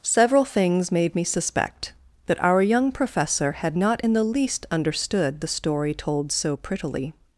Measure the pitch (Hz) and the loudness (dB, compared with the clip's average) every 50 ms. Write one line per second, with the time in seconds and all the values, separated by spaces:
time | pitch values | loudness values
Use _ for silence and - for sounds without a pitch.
0 | - - - 226 233 240 269 277 269 - - 214 190 175 175 185 180 - 185 170 | -2 2 4 4 4 6 6 4 4 4 2 2 4 4 4 2 2 2 2 2
1 | 170 165 - 175 175 - - 175 - - - - - - - _ - - - _ | 2 2 0 -2 -2 -2 -2 -4 -4 -2 -2 -2 -2 -2 -4 _ -14 -14 -14 _
2 | - - _ _ _ - 170 - - 175 180 190 196 202 226 247 262 269 262 - | -20 -20 _ _ _ -2 -2 2 2 4 4 4 4 4 2 2 0 0 0 -2
3 | - - - 170 147 - - - 151 143 143 - - 160 151 180 190 214 233 - | -4 -2 0 -2 -2 0 0 -2 -2 -2 -2 -2 -4 -2 0 2 2 2 0 0
4 | - 226 220 220 220 220 226 277 269 254 - - - - 165 165 151 156 151 - | 0 0 2 2 0 0 0 0 -2 -2 -2 -8 -6 -4 -2 0 0 -2 -2 -4
5 | - - - 196 165 135 147 151 165 156 - - - 165 151 147 147 147 151 - | -4 -2 0 0 0 0 -2 -4 -8 -6 -6 -4 -2 -2 -2 0 -2 -2 -4 -4
6 | - 151 147 147 143 143 - - - 156 143 - - - 190 190 - 147 127 123 | -4 -2 -2 -2 -2 -2 -4 -4 -2 -2 -4 -4 -4 -8 -6 -6 -4 -6 -6 -6
7 | 135 160 - _ _ _ _ | -6 -8 -10 _ _ _ _